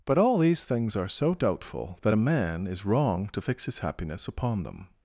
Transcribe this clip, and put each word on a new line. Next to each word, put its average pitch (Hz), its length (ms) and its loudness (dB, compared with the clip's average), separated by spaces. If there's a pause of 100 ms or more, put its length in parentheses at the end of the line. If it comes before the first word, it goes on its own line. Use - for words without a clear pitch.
"But 135 120 2
all 226 200 4
these 165 260 4
things 117 320 0
are 92 120 0
so 160 260 0
doubtful 87 680 -2
that 107 140 4
a 107 40 4
man 104 500 2
is 92 200 -6
wrong 104 440 2
to - 120 -4
fix - 260 -4
his - 140 -6
happiness 80 480 -6
upon 113 360 -2
them." 92 260 -12 (160)